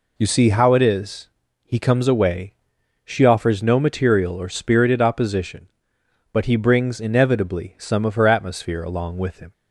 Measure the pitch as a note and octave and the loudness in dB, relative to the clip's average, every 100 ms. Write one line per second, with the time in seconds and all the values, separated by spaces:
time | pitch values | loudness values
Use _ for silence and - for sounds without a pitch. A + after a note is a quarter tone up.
0 | _ _ G#2+ - A#2+ G2+ B2+ B2+ B2 G2 | _ _ -2 2 2 4 2 4 2 0
1 | G2+ - - _ _ _ _ A#2 - B2 | -6 -16 -20 _ _ _ _ -4 0 0
2 | B2 B2 F#2 F2+ G2+ _ _ _ _ _ | 0 2 0 -2 -12 _ _ _ _ _
3 | - - B2+ A2+ A#2 G2+ A2 B2 D3 - | -14 2 4 4 2 0 0 0 0 0
4 | B2 G#2 F2+ F2+ G2 - - A#2 A#2+ B2 | 2 2 0 -6 -10 -10 0 2 2 2
5 | A#2 A#2 A2+ G2 F2+ - F2+ _ _ _ | 0 0 -2 -2 -4 -14 -20 _ _ _
6 | _ _ _ A2 A2+ A#2+ A2 B2 B2+ A#2+ | _ _ _ -4 0 0 2 2 0 -6
7 | A2 A#2 C3 A#2 F2+ F2+ F#2+ _ - G#2+ | -2 2 2 0 -2 -6 -10 _ -4 -2
8 | A2 G#2 A2 A2 F#2 - - E2+ E2+ F2 | -2 2 2 2 -2 -10 -8 -8 -6 -8
9 | E2+ F2 F#2 - E2+ _ _ | -8 -6 -8 -8 -20 _ _